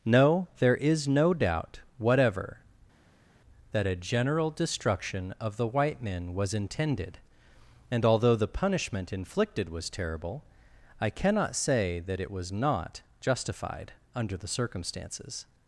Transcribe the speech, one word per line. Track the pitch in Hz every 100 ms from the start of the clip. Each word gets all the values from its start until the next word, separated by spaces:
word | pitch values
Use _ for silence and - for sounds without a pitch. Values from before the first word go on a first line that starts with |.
No, | 113 123 139 175 180 -
there | 127
is | 123 147 160 143
no | 139 165
doubt, | 175 101 82 - - - -
whatever, | 110 131 123 98 - - - _ - _ _ _ _ _ - - -
that | 107 98
a | 90
general | 92 120 127 156 160
destruction | 151 165 - 120 98 - 98 92 -
of | 113 104
the | 117
white | 135 147 -
men | 113 90 87 90
was | 98
intended; | 107 101 - 156 113 90 - - _ - - - - -
and | 120 113
although | 110 120 113
the | 104
punishment | - 190 180 - 101 92
inflicted | 95 95 - 214 - 82
was | 82 -
terrible, | - 85 80 85 127 - - - - - -
I | 110
cannot | - 190 214 170 120
say | - 127 92 87 90
that | 92
it | 90
was | 95 90
not | 98 143 107 80 - - _
justified, | - 127 - - 92 - - - _
under | 123 113 92
the | 92
circumstances. | - 120 92 85 90 85 - - - - _